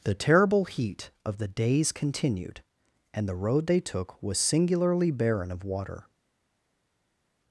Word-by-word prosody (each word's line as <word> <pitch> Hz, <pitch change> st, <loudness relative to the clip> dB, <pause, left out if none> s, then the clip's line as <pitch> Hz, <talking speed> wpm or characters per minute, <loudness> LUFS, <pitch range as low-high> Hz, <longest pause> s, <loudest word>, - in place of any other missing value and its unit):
The 105 Hz, -, -1 dB
terrible 195 Hz, -, +5 dB
heat 115 Hz, -, -7 dB
of 110 Hz, -2 st, -6 dB
the 110 Hz, -1 st, -5 dB
days 120 Hz, +10 st, +1 dB
continued, 135 Hz, -, -4 dB, 0.5 s
and 105 Hz, -2 st, -3 dB
the 95 Hz, -, -5 dB
road 120 Hz, -, 0 dB
they 175 Hz, 0 st, +4 dB
took 90 Hz, -, -8 dB
was 100 Hz, -2 st, -2 dB
singularly 175 Hz, +1 st, +3 dB
barren 115 Hz, -, -1 dB
of 90 Hz, +1 st, -10 dB
water. 95 Hz, 0 st, -8 dB
115 Hz, 135 wpm, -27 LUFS, 100-165 Hz, 0.5 s, terrible